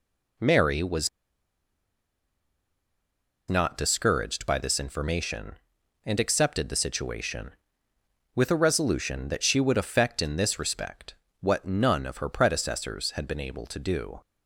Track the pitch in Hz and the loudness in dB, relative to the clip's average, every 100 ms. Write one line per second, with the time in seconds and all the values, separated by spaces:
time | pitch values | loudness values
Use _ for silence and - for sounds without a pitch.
0 | _ _ _ _ 120 160 78 71 90 82 | _ _ _ _ 4 6 6 2 0 0
1 | 76 _ _ _ _ _ _ _ _ _ | -2 _ _ _ _ _ _ _ _ _
2 | _ _ _ _ _ _ _ _ _ _ | _ _ _ _ _ _ _ _ _ _
3 | _ _ _ _ - 90 85 - - - | _ _ _ _ -2 0 0 0 -2 2
4 | 117 73 52 - - 69 64 - 69 - | 2 2 -2 -6 -2 -2 0 -4 -4 -4
5 | 76 85 - 55 52 - _ _ _ _ | -2 -2 -2 -8 -10 -18 _ _ _ _
6 | - 107 - - 151 - 67 - - - | -2 0 0 2 2 0 -4 -2 -2 -4
7 | 64 57 - 58 64 - _ _ _ _ | -6 -6 -8 -8 -12 -18 _ _ _ _
8 | _ _ _ - 131 165 160 156 139 76 | _ _ _ -2 2 4 4 4 2 0
9 | - 65 67 78 - 135 135 113 - - | 0 -6 -4 -2 2 4 4 2 2 2
10 | 117 - 78 76 101 - 76 - 50 - | 2 0 -2 0 0 0 -4 -4 -8 -10
11 | - - _ _ 92 98 92 95 127 80 | -20 -20 _ _ 0 0 0 2 2 2
12 | 65 - 71 - 120 76 - 60 - 50 | -2 -6 -8 2 2 4 -2 -6 -6 -6
13 | - - 76 73 67 65 58 - 69 82 | -6 -6 -6 -6 -6 -10 -10 -6 -2 -2
14 | 52 - _ _ | -4 -14 _ _